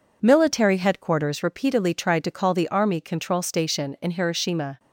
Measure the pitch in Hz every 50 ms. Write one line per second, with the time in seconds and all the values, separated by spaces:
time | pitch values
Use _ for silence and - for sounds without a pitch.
0 | _ _ _ _ - 220 277 320 330 294 - - 226 196 190 185 180 202 185 -
1 | - - 165 151 151 147 147 - - 170 _ - - 269 262 233 185 175 170 -
2 | - 196 170 160 156 175 _ - 196 185 180 180 165 - - 196 214 214 185 165
3 | _ - 175 160 - - 185 180 180 - - 175 160 156 - - 143 139 143 _
4 | - 175 170 180 180 170 165 - - 190 170 165 143 139 139 _ _ _